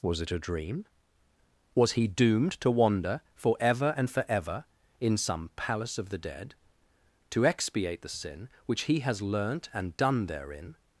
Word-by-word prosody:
Was 85 -3 -1
it 85 - -5
a 90 - -1
dream? 80 -1 -5 0.9
Was 120 -2 +6
he 115 -1 +3
doomed 115 - +4
to 125 - +5
wander 110 -6 +3
for 115 +4 +2
ever 120 +6 +3
and 130 -3 0
for 130 0 -1
ever 105 -7 -2 0.3
in 110 -2 +2
some 85 -6 -2
palace 115 +1 -3
of 105 -4 -6
the 100 - -5
dead, - - -11 0.7
to - - +3
expiate 90 -5 +1
the - - -12
sin 115 +5 -9 0.2
which 120 -3 0
he 155 +1 +3
has 125 -7 -2
learnt 105 +10 -2
and 90 -5 -5
done 135 -5 +3
therein? 75 -3 -10
110 Hz, 170 wpm, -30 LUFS, 90-120 Hz, 0.9 s, Was